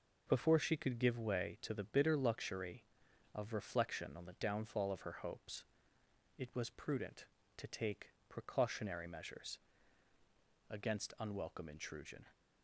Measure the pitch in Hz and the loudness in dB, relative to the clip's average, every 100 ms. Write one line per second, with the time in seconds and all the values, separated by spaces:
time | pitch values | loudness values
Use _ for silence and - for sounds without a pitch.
0 | _ _ - 131 156 160 - 156 135 120 | _ _ 2 4 6 6 4 0 0 4
1 | 123 117 110 92 90 - - 101 98 135 | 2 4 2 2 2 -4 -4 -4 2 4
2 | 151 151 127 113 - 95 90 90 _ _ | 4 4 4 2 -2 -2 -4 -8 _ _
3 | - - - 104 107 110 - 123 117 - | -20 -20 -10 -6 -2 -2 2 4 4 0
4 | 85 76 87 - 107 107 113 110 98 95 | -6 -8 -10 -2 0 0 0 0 0 0
5 | 87 - 87 - - - - _ _ _ | -4 -4 -6 -6 -8 -10 -10 _ _ _
6 | _ _ _ - 127 123 117 - - 135 | _ _ _ -8 -4 -2 -2 -4 0 0
7 | 90 - - _ _ - - - 110 101 | -2 -8 -18 _ _ -12 -10 0 0 0
8 | - _ _ - - - 120 - 104 87 | -10 _ _ -10 -2 4 4 2 -2 -2
9 | 85 80 - - - - _ _ - _ | -4 -8 -8 -10 -10 -12 _ _ -20 _
10 | _ _ _ _ _ _ _ 107 113 107 | _ _ _ _ _ _ _ -4 0 0
11 | - - 107 101 80 - 82 76 - 78 | -2 -4 -4 -2 -4 -4 -8 -8 -8 -8
12 | - - - _ _ _ | -10 -14 -16 _ _ _